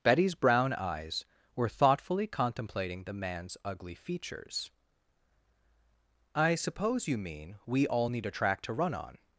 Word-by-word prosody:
Betty's 180 +1 +6
brown 125 -1 +5
eyes 80 -5 -4 0.3
were 120 -2 +1
thoughtfully 180 - +4
contemplating 105 - -3
the 100 +2 -8
man's 90 -2 -6
ugly 90 -3 -8
features. 175 - -6 1.6
"I 160 +2 +5
suppose 215 +8 -1
you 140 -5 +1
mean 85 -2 -9
we 135 +4 +3
all 120 0 +1
need 120 -2 -4
a 100 - -3
track 95 - +1
to - - -4
run - - 0
on?" - - -9
120 Hz, 140 wpm, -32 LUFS, 95-150 Hz, 1.6 s, Betty's